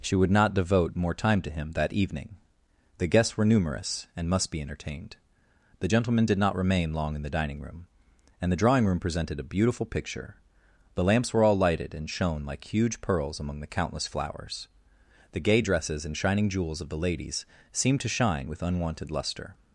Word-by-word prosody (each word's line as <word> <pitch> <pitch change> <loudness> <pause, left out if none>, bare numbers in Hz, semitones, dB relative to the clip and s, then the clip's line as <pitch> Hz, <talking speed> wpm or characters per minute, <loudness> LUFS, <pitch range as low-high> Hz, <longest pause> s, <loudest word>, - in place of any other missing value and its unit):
She - - -1
would 95 -1 +4
not 105 0 +5
devote 95 -3 +2
more 85 -1 -1
time 100 +1 +2
to 75 - -7
him 75 0 -7
that 75 -1 0
evening; 100 +1 -3 0.6
the 90 - -1
guests 115 +6 +4
were 110 - +3
numerous, 100 - +1
and 85 0 -4
must 95 0 +2
be 85 - -6
entertained. 75 0 -10 0.6
The - - -1
gentlemen 115 0 +3
did 105 -3 +3
not 100 -1 +3
remain 90 -4 +1
long 75 -1 -3
in 75 - -8
the 75 - -6
dining 75 -2 -2
room, 80 +6 -14 0.5
and 90 0 0
the 90 - 0
drawing 120 0 +6
room 90 -3 +1
presented 85 -3 -3
a - - -11
beautiful 115 +3 +2
picture; - - -7 0.6
the 90 - -1
lamps 115 +5 +3
were 110 - +5
all 105 -2 +6
lighted 85 -2 +1
and 80 0 -8
shone 80 -6 -2
like 70 0 -10
huge 115 +1 +1
pearls - - -2
among 75 0 -8
the 75 - -12
countless - - -2
flowers; - - -7 0.6
the - - -4
gay 110 +3 +5
dresses 80 -7 -1
and 75 0 -7
shining 100 +5 +2
jewels 90 -6 -3
of - - -10
the 75 - -6
ladies 85 -4 -3 0.3
seemed 135 +2 +3
to 115 -5 -2
shine 70 -4 +1
with 75 - -10
unwonted 85 -2 -3
luster. - - -5
90 Hz, 195 wpm, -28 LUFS, 80-105 Hz, 0.6 s, drawing